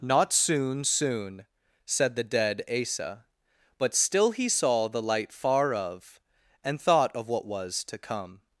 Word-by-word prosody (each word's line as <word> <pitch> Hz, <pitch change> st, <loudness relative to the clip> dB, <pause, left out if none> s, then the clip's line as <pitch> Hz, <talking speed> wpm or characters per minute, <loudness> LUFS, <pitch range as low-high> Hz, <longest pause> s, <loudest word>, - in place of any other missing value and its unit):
"Not 130 Hz, +1 st, +3 dB
soon, 140 Hz, -4 st, +3 dB
soon," 110 Hz, -9 st, 0 dB, 0.4 s
said 120 Hz, -, +1 dB
the 120 Hz, -, -2 dB
dead 105 Hz, -1 st, -1 dB
Asa; 120 Hz, -2 st, -4 dB, 0.5 s
but -, -, -1 dB
still 210 Hz, +4 st, +4 dB
he 245 Hz, +2 st, -2 dB
saw 120 Hz, -, +2 dB
the 115 Hz, +1 st, -4 dB
light 110 Hz, -1 st, -2 dB
far 135 Hz, +2 st, +1 dB
of, 90 Hz, +1 st, -8 dB, 0.4 s
and 140 Hz, +1 st, -4 dB
thought 165 Hz, -4 st, +4 dB
of 115 Hz, -1 st, -7 dB
what 120 Hz, -, -3 dB
was 95 Hz, -3 st, -5 dB
to -, -, -11 dB
come. 95 Hz, -4 st, -10 dB
120 Hz, 155 wpm, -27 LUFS, 105-140 Hz, 0.5 s, still